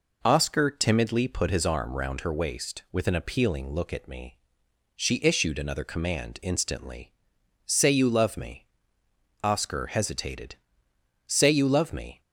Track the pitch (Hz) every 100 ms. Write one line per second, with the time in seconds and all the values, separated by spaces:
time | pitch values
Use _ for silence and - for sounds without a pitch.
0 | _ _ 113 151 - - 143 - 117 110
1 | 117 117 127 - 85 92 85 78 58 65
2 | 65 65 85 78 80 62 - - _ 92
3 | 104 87 - - 117 71 67 76 85 -
4 | - 65 62 _ _ _ _ _ _ -
5 | - 123 156 165 82 73 73 71 - 85
6 | 87 85 58 - 95 87 - 65 65 62
7 | - _ _ _ _ _ - - 143 139
8 | 127 113 113 - 60 58 _ _ _ _
9 | _ _ _ _ 104 104 - 71 62 110
10 | 104 71 69 64 69 - _ _ _ _
11 | _ _ - - 143 151 139 139 165 67
12 | 58 - _